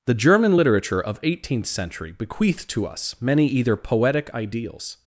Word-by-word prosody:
The 125 - +3
German 190 - +5
literature 100 - +3
of 105 +2 -7
eighteenth 155 - -3
century 85 -4 -5
bequeathed 165 - -3
to - - -3
us - - -6
many 145 +4 +3
either 125 -5 +1
poetic 125 +7 0
ideals. 115 0 -8
120 Hz, 150 wpm, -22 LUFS, 105-150 Hz, -, German